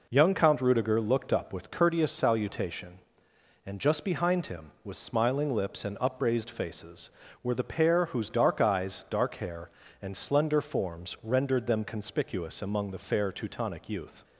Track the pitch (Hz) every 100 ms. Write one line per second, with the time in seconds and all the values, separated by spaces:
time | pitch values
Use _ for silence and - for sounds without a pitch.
0 | _ 123 170 190 160 151 127 117 107 110
1 | 107 135 - 107 - 95 - - 170 165
2 | 156 - 123 113 104 - 92 - 90 92
3 | _ _ _ _ _ _ - 98 147 156
4 | 202 165 175 180 - 85 78 _ 101 92
5 | - 117 120 139 147 113 98 - 104 101
6 | 127 - 123 117 107 - 87 - 85 85
7 | - - - - 123 123 - - 160 170
8 | 175 127 104 117 143 - 113 95 95 -
9 | - 104 131 - 95 85 87 - - -
10 | 95 98 - 143 156 151 - 123 92 85
11 | 92 - 110 127 135 127 113 110 104 110
12 | - - 139 95 82 - 98 104 101 95
13 | - 107 101 - 107 - 113 85 - 101
14 | 73 - _